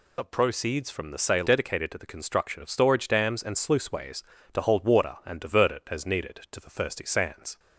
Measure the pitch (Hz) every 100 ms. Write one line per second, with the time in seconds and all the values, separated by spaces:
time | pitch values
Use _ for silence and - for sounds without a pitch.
0 | _ - - - 123 113 117 139 131 -
1 | 78 71 - 92 87 131 - 90 - -
2 | - 82 - 95 - - - - 131 131
3 | - 110 107 117 110 101 - - - 78
4 | 67 - _ - _ - 110 104 101 113
5 | 76 - - 85 87 104 90 73 - 82
6 | 92 92 80 - - - - - 82 -
7 | - 110 85 - - - _